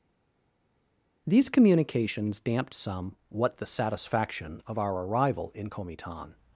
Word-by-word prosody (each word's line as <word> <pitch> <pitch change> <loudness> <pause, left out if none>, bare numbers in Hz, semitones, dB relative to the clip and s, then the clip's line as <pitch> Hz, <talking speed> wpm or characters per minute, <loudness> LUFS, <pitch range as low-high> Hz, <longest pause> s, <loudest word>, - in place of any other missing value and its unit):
These 250 - +6
communications 120 - +3
damped 120 +2 -3
some 95 -2 -2
what - - -2
the - - -9
satisfaction - - -1
of 110 0 -8
our 95 -3 -3
arrival 125 +5 -1
in 105 0 -10
Comitan. 95 -6 -12
110 Hz, 110 wpm, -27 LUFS, 100-135 Hz, -, These